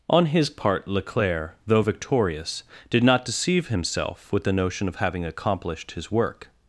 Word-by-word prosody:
On 170 +1 +6
his 155 -2 +3
part, 100 -10 -1
Leclerc, 90 -4 -1
though 110 0 +5
victorious, 105 - -1 0.3
did 120 0 +4
not 125 0 +6
deceive 175 +9 +1
himself 90 -9 -3
with 100 - 0
the 100 - +1
notion 95 +1 -1
of 85 - -6
having 90 -2 -2
accomplished 80 -2 -4
his - - -10
work. - - -1
100 Hz, 160 wpm, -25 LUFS, 90-125 Hz, 0.3 s, On